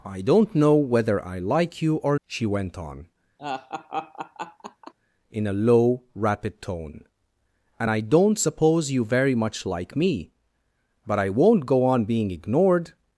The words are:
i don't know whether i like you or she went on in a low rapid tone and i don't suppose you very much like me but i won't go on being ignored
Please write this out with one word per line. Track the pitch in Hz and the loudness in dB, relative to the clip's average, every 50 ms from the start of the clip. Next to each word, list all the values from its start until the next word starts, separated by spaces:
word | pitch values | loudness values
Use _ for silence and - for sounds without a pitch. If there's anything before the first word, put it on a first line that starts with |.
| _ | _
i | 101 95 95 | -12 -10 -6
don't | 95 123 156 214 220 185 - | 0 4 4 4 4 4 2
know | 151 147 151 151 | 2 4 4 4
whether | 151 147 127 120 117 110 110 104 98 - | 4 4 2 2 2 2 2 0 0 -2
i | 92 92 | -6 -10
like | 90 90 98 131 160 175 165 - - | -8 -4 -2 0 0 -2 -2 -4 -4
you | 165 160 156 | -2 -2 -2
or | 151 - 139 143 143 _ | -2 -2 -2 -2 -2 _
she | _ - - 120 | _ -6 -4 -2
went | 104 101 101 98 90 - | -2 -2 -2 -4 -6 -8
on | 95 85 73 69 69 76 _ _ _ _ _ _ _ 143 147 131 131 - _ - 156 - _ 160 156 156 - _ - - - _ - 170 175 _ _ - - _ _ - - _ _ _ _ _ _ _ _ | -10 -12 -12 -12 -14 -18 _ _ _ _ _ _ _ -10 -10 -10 -10 -10 _ -14 -14 -12 _ -10 -10 -10 -10 _ -16 -16 -16 _ -14 -14 -14 _ _ -20 -20 _ _ -20 -20 _ _ _ _ _ _ _ _
in | - 110 107 | -6 -6 -4
a | 101 95 101 | -2 -2 0
low | 107 120 120 117 117 120 123 123 _ _ _ | 2 4 4 4 4 2 0 -2 _ _ _
rapid | 98 107 107 104 - - 104 - _ | -4 -2 -2 -2 -2 -6 -10 -10 _
tone | - - 92 85 80 76 78 73 - _ _ _ _ _ _ _ _ _ _ _ _ _ _ _ | -10 -10 -8 -8 -10 -14 -16 -18 -20 _ _ _ _ _ _ _ _ _ _ _ _ _ _ _
and | 117 113 | -4 -2
i | 110 110 | -2 -2
don't | 113 107 147 165 190 214 214 | 0 2 4 4 6 4 2
suppose | - - 160 - - 156 156 160 170 156 135 | 2 0 -2 0 2 2 2 4 2 0 0
you | 135 127 117 | -2 -2 0
very | 107 127 127 135 139 131 | 0 0 2 2 2 2
much | 117 110 107 - - - | 0 -2 -2 -4 -6 -6
like | 98 90 87 92 - - | -6 -4 -4 -6 -6 -2
me | 135 170 196 151 92 71 _ _ _ _ _ _ _ _ _ _ _ _ _ _ _ _ | 0 0 0 0 -2 -6 _ _ _ _ _ _ _ _ _ _ _ _ _ _ _ _
but | - 104 104 | -4 -2 -2
i | 98 98 | 0 0
won't | 95 117 160 214 240 190 131 | 2 4 4 4 4 2 2
go | 120 139 127 127 | 2 2 2 4
on | 127 131 123 107 | 2 2 2 0
being | 98 117 113 110 98 | 0 -2 -2 -2 -4
ignored | 90 82 - 104 113 156 190 190 180 175 165 - _ _ _ _ _ | -4 -8 -6 -2 0 2 2 2 2 0 -2 -6 _ _ _ _ _